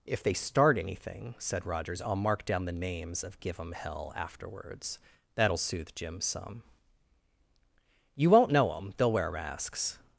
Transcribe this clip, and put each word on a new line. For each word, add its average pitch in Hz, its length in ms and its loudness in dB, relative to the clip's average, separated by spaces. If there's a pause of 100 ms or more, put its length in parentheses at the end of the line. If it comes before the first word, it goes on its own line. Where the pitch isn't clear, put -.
"If - 180 -4
they 101 100 2
start 139 460 4
anything," 92 580 -8
said - 260 -4
Rogers, 85 380 -4
"I'll 101 140 -2
mark 104 280 2
down 92 220 0
the 87 60 -2
names 85 520 -4
of 95 160 -12
give 90 200 -6
'em 85 140 -8
hell 78 440 -8
afterwards. - 800 -10 (380)
That'll 101 220 4
soothe - 360 -6
Jim 85 280 -8
some." 104 420 -8 (1500)
"You 151 140 6
won't 226 220 10
know 104 260 4
'em. 95 180 -8
They'll 120 160 4
wear 87 180 2
masks." 80 680 -6 (220)